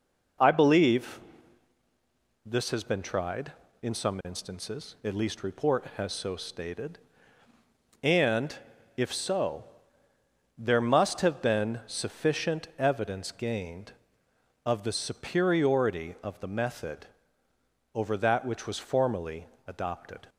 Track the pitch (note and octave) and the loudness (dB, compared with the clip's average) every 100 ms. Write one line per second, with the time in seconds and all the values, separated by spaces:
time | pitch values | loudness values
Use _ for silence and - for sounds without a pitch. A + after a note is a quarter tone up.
0 | _ _ _ _ C3 D#3 D3 D#3+ C#3+ A#2+ | _ _ _ _ 6 8 8 8 6 4
1 | - - - - _ _ _ _ _ _ | 0 -16 -20 -20 _ _ _ _ _ _
2 | _ _ _ _ G#2+ A#2+ - A#2 - G2+ | _ _ _ _ -2 -2 0 -4 -2 -2
3 | - G2 F2 G2+ C#3+ - _ _ A#2+ A2+ | 0 -4 -2 -6 -8 -14 _ _ -6 -2
4 | G#2+ F#2+ F2+ F2+ - F#2 - A#2 - - | -2 -2 -8 -10 -10 -12 -10 -10 -12 -8
5 | G#2+ G2+ A2 - F#2+ - D3+ B2+ - - | -6 -2 -2 -2 -8 -2 0 0 -2 -8
6 | G2 - G2 F2+ - - E2+ F2 C#3+ E3+ | -6 -6 -6 -8 -10 -8 -8 -8 -10 -12
7 | _ _ _ _ _ _ _ _ _ _ | _ _ _ _ _ _ _ _ _ _
8 | C#3+ F3 C3 A2+ D3 - - - _ - | 2 6 6 4 -2 -10 -18 -20 _ -4
9 | B2 - - F#3+ G#2+ D#2 - - _ _ | -4 -2 -2 -2 -2 -4 -14 -20 _ _
10 | _ _ _ _ _ - A#2 A#2+ A#2 C#3 | _ _ _ _ _ -6 2 2 6 4
11 | F#3+ - F3+ C#3+ A#2+ G#2+ G#2+ A#2 - - | 4 2 0 2 2 2 0 -4 -8 -8
12 | - - D#3 C#3+ - D#3+ - - C3+ B2+ | -8 0 0 0 -2 -4 -8 0 0 2
13 | G#2 F#2+ F#2+ - A#2 A2 F2 F2 G#2+ - | -4 -6 -10 -6 -4 -4 -6 -12 -16 -20
14 | _ _ _ _ _ _ A#2+ A2+ A2 - | _ _ _ _ _ _ -2 0 0 -4
15 | - - - F3 F3+ E3+ C#3 C3+ A#2+ F2 | -6 -10 -2 2 4 4 4 4 2 0
16 | E2 - G#2 - F#2+ G#2 A#2+ - E2 D2 | -10 -8 -10 -8 -6 -2 -4 -4 -10 -10
17 | - _ _ _ _ _ _ _ _ A2+ | -16 _ _ _ _ _ _ _ _ -6
18 | G#2 G#2 A2+ B2 C3 A2+ - G2+ - C3 | -2 2 2 2 0 -6 -6 -8 -2 2
19 | C3 G2 E2 D#2+ E2 _ - - F2+ E2+ | 2 0 -6 -8 -14 _ -18 -6 -6 -6
20 | - - - | -12 -18 -18